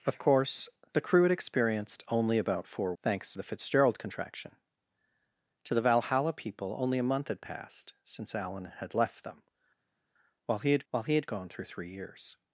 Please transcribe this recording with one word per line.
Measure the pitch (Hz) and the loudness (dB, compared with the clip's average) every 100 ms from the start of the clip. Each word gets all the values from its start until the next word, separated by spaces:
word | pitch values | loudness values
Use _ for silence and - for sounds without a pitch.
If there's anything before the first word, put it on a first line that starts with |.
Of | - - | -4 0
course, | - 135 135 - - _ _ | 4 4 4 0 0 _ _
the | 156 | -4
Crew | - 175 | 4 6
had | 180 | 6
experienced | 175 - 135 117 107 104 - - | 2 0 2 2 2 -2 -8 0
only | 117 113 113 | 2 4 2
about | 104 92 | 2 -2
four | - - 95 90 | -4 -4 -2 0
thanks | 117 98 - | -2 -2 -4
to | 101 | -6
the | |
Fitzgerald | - 101 - 139 135 - | -8 -6 0 4 4 2
Contraction. | 101 - - - - _ _ _ _ _ _ _ _ _ _ _ | -8 -8 -10 -10 -16 _ _ _ _ _ _ _ _ _ _ _
To | - | 0
the | 117 | 2
Valhalla | 120 120 - 131 156 | 6 4 4 0 0
people | 160 107 - 98 120 | -4 -10 -6 -6 -2
only | 127 127 | 0 2
a | |
month | 123 135 - | 0 0 -2
had | - | -8
passed | - 82 - - - _ | -8 -12 -12 -14 -14 _
since | - - 107 | -8 -6 -4
Alan | 113 92 95 | -4 -6 -8
had | 92 - 92 | -12 -10 -4
left | 107 113 - | 0 0 -2
them, | - - _ _ _ _ _ _ _ _ _ _ - | -16 -16 _ _ _ _ _ _ _ _ _ _ -4
while | 107 | -2
he | 143 | 2
had | 143 - | 0 0
while | 120 | -4
he | 113 151 | 0 0
had | - | 0
gone | 107 92 | -8 -8
through | - | -12
three | 98 - 87 | -10 -10 -10
years. | 95 95 - - - _ | -10 -12 -6 -8 -8 _